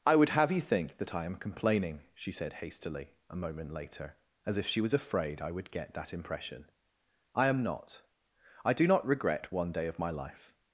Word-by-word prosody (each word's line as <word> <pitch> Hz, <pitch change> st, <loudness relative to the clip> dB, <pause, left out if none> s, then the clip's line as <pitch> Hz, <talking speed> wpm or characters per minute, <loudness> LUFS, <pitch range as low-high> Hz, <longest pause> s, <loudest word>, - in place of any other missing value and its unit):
"I -, -, +8 dB
would 150 Hz, -1 st, +9 dB
have 155 Hz, +1 st, +5 dB
you 185 Hz, -2 st, +3 dB
think 85 Hz, -, 0 dB
that -, -, -5 dB
I 85 Hz, -1 st, -2 dB
am 90 Hz, +3 st, -5 dB
complaining," 95 Hz, -5 st, 0 dB
she -, -, -5 dB
said -, -, -2 dB
hastily, 70 Hz, -3 st, -6 dB
a -, -, -13 dB
moment 80 Hz, -3 st, -6 dB
later, 80 Hz, -, -8 dB, 0.3 s
as 105 Hz, -1 st, 0 dB
if 100 Hz, -, 0 dB
she 110 Hz, -, +4 dB
was 110 Hz, +3 st, +2 dB
afraid 75 Hz, -, 0 dB
I -, -, -4 dB
would 90 Hz, +1 st, -7 dB
get -, -, -7 dB
that -, -, -7 dB
impression. -, -, -7 dB, 0.6 s
"I 130 Hz, +2 st, +6 dB
am 135 Hz, -1 st, +4 dB
not. 115 Hz, -, -4 dB, 0.6 s
I 120 Hz, -, +5 dB
do 160 Hz, +7 st, +6 dB
not 190 Hz, 0 st, +6 dB
regret 135 Hz, -, +1 dB
one 85 Hz, -2 st, -1 dB
day 80 Hz, -1 st, -1 dB
of 80 Hz, +1 st, -7 dB
my 85 Hz, 0 st, 0 dB
life. 70 Hz, -4 st, -9 dB
95 Hz, 205 wpm, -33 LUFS, 80-130 Hz, 0.6 s, would